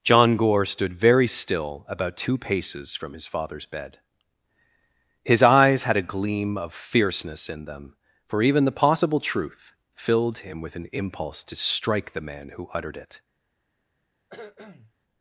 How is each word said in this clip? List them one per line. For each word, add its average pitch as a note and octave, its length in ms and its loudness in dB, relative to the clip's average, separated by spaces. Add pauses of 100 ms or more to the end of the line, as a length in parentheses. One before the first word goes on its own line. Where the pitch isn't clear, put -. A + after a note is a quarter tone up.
John A#2 320 8
Gore G#2 300 2
stood F2+ 340 -4
very A#2+ 280 6
still D2+ 600 -4
about F2+ 300 -6
two B2+ 200 -2
paces E2 580 -6
from C#2+ 180 -12
his D#2 140 -10
father's D#2 400 -8
bed. C#2+ 320 -12 (1300)
His A#2+ 180 6
eyes C3+ 420 6
had A2 140 2
a G2 40 0
gleam G2+ 540 -4
of F2 160 -8
fierceness F#2 800 -2
in D2+ 160 -10
them, C#2+ 300 -14 (300)
for G#2+ 160 0
even C#3 220 4
the C3+ 80 2
possible D3+ 480 2
truth - 540 -6 (200)
filled A#2 440 0
him F#2 240 -12
with D#2+ 140 -10
an E2+ 180 -10
impulse E2 500 -8
to - 120 -12
strike - 580 -2
the D#2 80 -8
man C#2+ 340 -12
who F2 160 -12
uttered D#2 240 -6
it. - 240 -16 (2000)